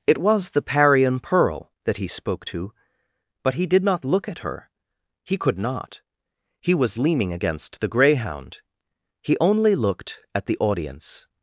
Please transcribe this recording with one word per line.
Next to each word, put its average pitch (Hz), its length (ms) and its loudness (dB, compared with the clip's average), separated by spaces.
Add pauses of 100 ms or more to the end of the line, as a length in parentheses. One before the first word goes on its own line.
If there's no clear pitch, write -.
It 156 100 6
was 196 340 2
the 147 100 0
Parian 131 580 4
pearl 110 520 0 (140)
that 110 120 0
he 98 100 -4
spoke - 380 -6
to, 90 280 -8 (720)
but 131 120 0
he 175 120 -2
did 180 160 4
not 190 220 -2
look 175 220 0
at 180 120 -12
her; - 300 -10 (560)
he 190 120 -2
could 110 200 0
not, 113 440 -6 (600)
he 180 140 2
was 123 240 0
leaning 127 320 0
against 87 480 -4
the 107 80 -2
greyhound; 113 720 0 (600)
he - 180 0
only 214 360 2
looked 104 440 -4 (160)
at 101 120 -4
the 117 120 -2
Audience. 80 680 -4 (160)